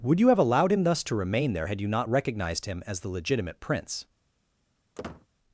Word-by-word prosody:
Would 155 +9 +3
you 240 +3 +7
have 250 - +7
allowed 125 +11 +4
him 205 -2 +3
thus 170 -2 +2
to 120 - -3
remain 110 +7 0
there 80 -3 -4
had 100 0 -5
you 105 - -3
not 110 +2 -1
recognized 110 - -2
him 90 -4 -7
as 100 -3 -6
the 95 - -9
legitimate 90 -3 -3
prince?" - - -5
110 Hz, 195 wpm, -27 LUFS, 95-145 Hz, -, you